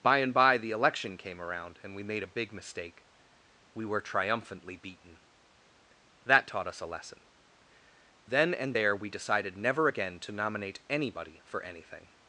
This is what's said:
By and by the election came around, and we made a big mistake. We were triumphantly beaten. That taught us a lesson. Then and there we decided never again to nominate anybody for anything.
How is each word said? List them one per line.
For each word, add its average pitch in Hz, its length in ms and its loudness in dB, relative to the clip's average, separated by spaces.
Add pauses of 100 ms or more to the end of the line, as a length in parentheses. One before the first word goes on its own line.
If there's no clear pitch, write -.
By 131 140 8
and 131 160 2
by 131 240 8
the 110 140 -4
election 113 440 2
came 90 240 -10
around, 87 440 -8
and 98 120 -12
we 101 80 -8
made 104 200 -2
a 92 140 -8
big 110 140 -4
mistake. 92 540 -12 (680)
We 110 100 -6
were 104 160 0
triumphantly 95 760 -2
beaten. 87 420 -18 (1040)
That 131 240 6
taught 90 200 -4
us - 120 -8
a 90 60 -6
lesson. - 360 -12 (1040)
Then 156 280 4
and 131 220 -2
there 107 220 4
we 104 140 -8
decided 101 480 -2
never 131 300 2
again 95 360 0
to - 120 -10
nominate 104 560 -4
anybody 90 560 -4
for 90 180 -8
anything. 85 460 -16 (200)